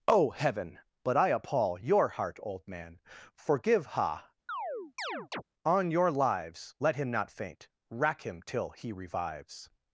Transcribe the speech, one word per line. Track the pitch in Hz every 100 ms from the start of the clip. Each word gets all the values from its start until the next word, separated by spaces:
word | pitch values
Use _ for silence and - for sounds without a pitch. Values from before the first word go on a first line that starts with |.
| -
Oh | 220 139
heaven! | - 143 104 87 - _ _
but | 127
I | 127 180
appall | 117 - 139 101 90
Your | 117 202 131
heart, | - 95 -
old | 110 95 -
man! | 90 85 85 _ - - _
forgive | - 143 220 220 139
ha! | - 90 76 - _ - 988 762 494 330 - 622 302 175 - - _
on | 156 190 180
your | 165 180
lives | 139 131 95 82 87 - _
Let | 147 123
him | 131
not | 117 101
faint! | - 95 71 - _ _
rack | 117 151 156 110
him | 87
till | - 123 82
he | - 120
revives! | 95 87 90 85 76 69 - - _ _